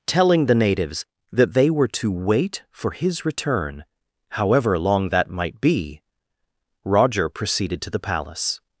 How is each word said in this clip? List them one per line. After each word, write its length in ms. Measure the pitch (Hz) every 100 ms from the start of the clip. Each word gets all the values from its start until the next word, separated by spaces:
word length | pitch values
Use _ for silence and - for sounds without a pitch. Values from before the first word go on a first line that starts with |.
Telling 420 | - 170 185 170 127
the 80 |
natives 500 | 117 107 95 80 73 - _ _
that 220 | 101 110
they 160 | 131 147
were 180 | 151 127
to 240 | - 110
wait 520 | 90 92 110 190 - _
for 200 | - 110
his 340 | - 175 170
return, 600 | 160 - 151 117 73 71 - _ _ _ _
however 480 | - 101 131 113 87
long 320 | 90 101 95
that 200 | 92 -
might 320 | 90 85 -
be, 400 | 143 147 76 73 _ _ _ _ _ _ _ _
Roger 460 | 98 101 127 107 80
proceeded 520 | - 107 - 92 87
to 80 | -
the 100 | 101
palace. 600 | - 82 73 80 - - _ _